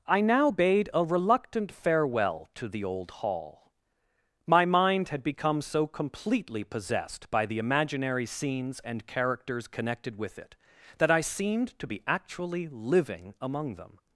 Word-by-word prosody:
I 185 +2 +5
now 245 +8 +6
bade 195 0 +4
a 165 - +5
reluctant 205 +4 +2
farewell 140 - +1
to 120 - -7
the 105 0 -7
old 95 -2 -5
hall. - - -6 0.8
My 170 +1 +8
mind 185 +1 +4
had 145 -2 -5
become 150 +1 0
so 155 +1 0
completely 155 - -3
possessed 105 -3 -5
by 110 - +2
the 110 +1 -4
imaginary 135 0 +1
scenes 130 +2 -4
and 115 -2 -8
characters 125 -1 -2
connected 120 0 -5
with 110 +1 -8
it - - -18 0.4
that 160 0 +5
I 165 0 +6
seemed 215 +8 -2
to - - -7
be - - -8
actually 175 -1 -2
living 110 - 0
among 135 -1 -5
them. 90 - -18
145 Hz, 150 wpm, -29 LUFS, 120-180 Hz, 0.8 s, My